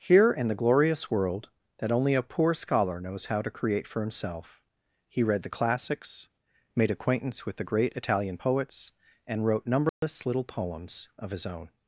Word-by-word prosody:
Here 200 +6 +9
in 125 - -1
the 110 - 0
glorious 145 +8 +4
world 95 -1 -1 0.3
that 110 - -3
only 135 +4 +3
a 130 - +2
poor 165 +6 +1
scholar 90 - +2
knows 95 +2 -3
how 105 -1 -2
to - - -7
create 105 -3 -1
for 115 - -5
himself 90 -6 -3 0.4
he - - -2
read 105 -5 +2
the - - -9
classics, 115 +2 0 0.5
made 110 -2 +4
acquaintance 125 +4 -1
with - - -7
the - - -5
great 110 +3 +1
Italian 100 -7 -1
poets, 130 +6 -1 0.3
and 110 0 -2
wrote 110 +1 +1
numberless 150 +5 +1
little 125 0 -1
poems 90 -6 -3
of - - -10
his - - -1
own. 85 -2 -10
115 Hz, 175 wpm, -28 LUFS, 100-130 Hz, 0.5 s, Here